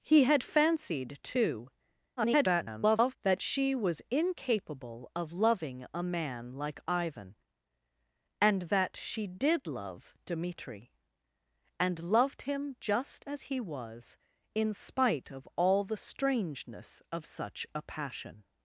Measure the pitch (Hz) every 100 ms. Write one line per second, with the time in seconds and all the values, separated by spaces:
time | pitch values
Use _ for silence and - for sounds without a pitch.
0 | - 302 254 285 - 302 311 330 - 147
1 | 131 170 - 262 196 113 123 _ _ _
2 | _ - 233 294 233 175 98 110 214 220
3 | 247 - 196 185 - - 269 269 202 160
4 | - 277 349 349 - 220 - 135 123 117
5 | 131 175 160 175 220 220 147 127 127 165
6 | 180 175 151 120 120 131 147 - - 175
7 | 170 139 95 - _ _ _ _ _ _
8 | _ _ _ _ 214 196 170 196 180 -
9 | - - 202 185 285 330 - 123 98 90
10 | - _ - 165 180 170 - 104 120 _
11 | _ _ _ _ _ _ _ _ 180 165
12 | 170 220 269 - - 277 285 262 - 214
13 | 277 - - 285 - 262 202 139 117 117
14 | - - _ _ _ 220 214 208 - -
15 | 254 147 - 135 - - 180 196 196 214
16 | - - 269 254 180 139 - 104 - -
17 | _ 165 - - 107 - - 151 - -
18 | 143 - 104 98 _ _